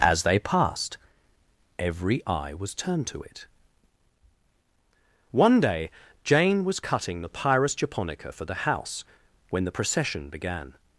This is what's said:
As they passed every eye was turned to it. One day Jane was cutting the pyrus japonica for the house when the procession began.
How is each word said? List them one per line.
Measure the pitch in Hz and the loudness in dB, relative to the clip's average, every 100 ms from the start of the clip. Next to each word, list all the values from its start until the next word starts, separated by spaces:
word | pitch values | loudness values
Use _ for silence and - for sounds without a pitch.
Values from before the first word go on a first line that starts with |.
As | 85 85 | 4 4
they | - 101 | 4 2
passed | - 180 156 - - - _ _ _ _ _ _ _ - | 4 2 2 0 -10 -10 _ _ _ _ _ _ _ -4
every | 87 85 90 127 | -4 -2 -2 -2
eye | - 82 71 | 0 -4 -4
was | 78 98 | -10 -10
turned | - 180 175 131 | -8 -4 -2 -4
to | - | -8
it. | - - - _ _ _ _ _ _ _ _ _ _ _ _ _ _ _ _ _ _ | -12 -18 -20 _ _ _ _ _ _ _ _ _ _ _ _ _ _ _ _ _ _
One | 117 214 247 | 4 6 6
day | 131 82 80 - - _ | 4 0 -6 -10 -20 _
Jane | - 147 185 202 | 2 4 6 2
was | 185 - | 0 -4
cutting | - 123 - 87 | -2 -4 -2 -6
the | 82 | -8
pyrus | - 139 131 139 | -4 2 2 2
japonica | - 147 - 87 73 - | -2 -4 -2 -4 -6 -12
for | - | -10
the | 82 95 | -8 -4
house | 151 123 - - - _ _ _ _ | -2 -2 -6 -12 -14 _ _ _ _
when | 90 | -2
the | 92 | -2
procession | - 107 - 147 82 71 | -2 -2 -2 -2 -6 -8
began. | 78 90 85 69 - _ | -8 -6 -6 -10 -18 _